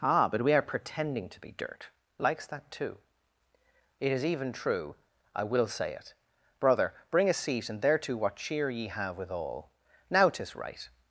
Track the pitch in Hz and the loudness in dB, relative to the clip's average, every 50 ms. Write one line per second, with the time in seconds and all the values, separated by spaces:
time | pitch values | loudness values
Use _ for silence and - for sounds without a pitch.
0 | - 131 160 170 127 90 - 110 120 139 151 143 131 - - 123 - - - 160 | 4 4 6 6 6 4 2 2 4 6 4 4 4 2 -6 -6 -6 -6 -6 -4
1 | 156 151 135 117 90 87 - - - 71 - - - - - _ - - _ _ | -4 -2 -4 -4 -6 -8 -14 -16 -16 -16 -10 -10 -10 -10 -10 _ -18 -20 _ _
2 | _ _ _ - 143 131 160 156 - - 151 143 _ _ - - 143 107 - - | _ _ _ 0 0 0 0 0 -8 -12 -12 -14 _ _ -8 -6 -6 -6 -6 -10
3 | _ _ _ _ _ _ _ _ _ _ _ _ _ _ _ _ _ _ _ _ | _ _ _ _ _ _ _ _ _ _ _ _ _ _ _ _ _ _ _ _
4 | 135 135 135 127 135 165 170 139 135 127 113 - - 143 107 90 78 73 - _ | -2 -2 0 0 0 -2 -2 -2 -4 -6 -6 -4 -2 0 0 0 -2 -8 -12 _
5 | _ _ _ _ _ _ _ - 104 104 120 123 117 107 - - - 80 73 - | _ _ _ _ _ _ _ -4 -2 2 2 2 2 2 -2 -4 -4 -4 -4 -10
6 | - - - _ _ _ _ _ _ _ _ _ 139 135 127 107 92 87 - - | -14 -20 -20 _ _ _ _ _ _ _ _ _ 4 6 6 6 4 0 0 -12
7 | _ _ - 170 196 196 165 - - 156 131 117 107 - 110 104 104 139 156 151 | _ _ 2 4 4 4 2 0 -2 -2 -4 -4 -4 -6 -6 0 2 2 2 2
8 | - - 127 113 107 101 - - - - 156 151 147 135 123 117 113 101 92 107 | 0 -4 -2 0 0 -2 -2 -4 -8 -6 -4 -2 -2 -2 -4 -4 -6 -6 -6 -6
9 | 101 95 90 90 95 85 92 87 80 67 60 69 - _ _ _ _ _ _ _ | -6 -6 -4 -6 -6 -6 -4 -4 -4 -6 -6 -8 -12 _ _ _ _ _ _ _
10 | _ _ 175 190 196 175 - - 104 - - - - 64 - - - - _ _ | _ _ 4 6 6 6 4 -2 -10 -8 -8 -10 -10 -10 -10 -14 -18 -20 _ _
11 | _ _ | _ _